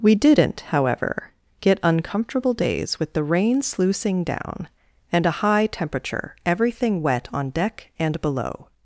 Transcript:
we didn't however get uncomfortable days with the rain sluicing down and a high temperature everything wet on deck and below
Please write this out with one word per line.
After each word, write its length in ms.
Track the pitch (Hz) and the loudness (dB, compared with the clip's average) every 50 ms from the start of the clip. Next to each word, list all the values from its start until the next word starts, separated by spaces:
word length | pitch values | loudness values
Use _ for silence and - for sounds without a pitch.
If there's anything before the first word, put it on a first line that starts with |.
we 140 | 220 214 220 | 6 6 4
didn't 460 | 208 - 302 294 185 147 - - - - - | 6 6 6 6 6 4 2 0 -10 -8 -2
however 640 | - 143 135 127 - - - - - - - - _ _ _ _ _ _ | 0 2 2 2 0 0 -2 -6 -4 -8 -10 -14 _ _ _ _ _ _
get 200 | - 190 196 - - | 2 2 2 4 2
uncomfortable 720 | 170 165 165 165 - - 202 226 - - 262 254 254 233 | 2 2 2 0 -2 -4 -4 -4 -2 -4 -2 0 0 0
days 440 | - 180 127 87 71 - - - - | 0 0 -2 0 -2 -4 -6 -4 -6
with 140 | 156 - _ | -6 -4 _
the 100 | 160 151 | -4 0
rain 380 | 147 170 175 202 226 247 277 | 0 0 2 2 2 2 0
sluicing 640 | 277 - - - 185 185 196 - - 208 185 180 170 | -2 -4 -2 0 0 0 0 -2 -2 -2 -2 -2 -2
down 440 | - - - - - - - - - _ _ _ _ _ _ _ _ | -4 -4 -6 -6 -8 -8 -10 -12 -14 _ _ _ _ _ _ _ _
and 160 | - 175 165 | 0 2 2
a 40 | 170 | 0
high 360 | 156 - - 208 208 208 214 | 0 0 0 2 2 2 2
temperature 680 | 214 - - 170 151 - 135 - - - - - - - _ _ | 0 -2 -6 -6 -4 -4 -6 -6 -6 -8 -8 -8 -10 -18 _ _
everything 600 | 170 175 196 226 240 233 - 247 226 202 170 151 | -2 0 0 0 -2 0 -2 -2 0 0 0 0
wet 260 | 147 127 123 - - | 0 0 0 -4 -6
on 200 | - 143 139 135 | -6 -4 -4 -4
deck 400 | 135 165 180 220 _ - - _ _ - | -2 -2 -2 -2 _ -10 -20 _ _ -4
and 200 | 160 156 151 147 | -2 -2 -2 -2
below 480 | - 151 139 131 - 62 - - - _ _ _ _ | -2 -2 -2 -2 -4 -6 -8 -10 -14 _ _ _ _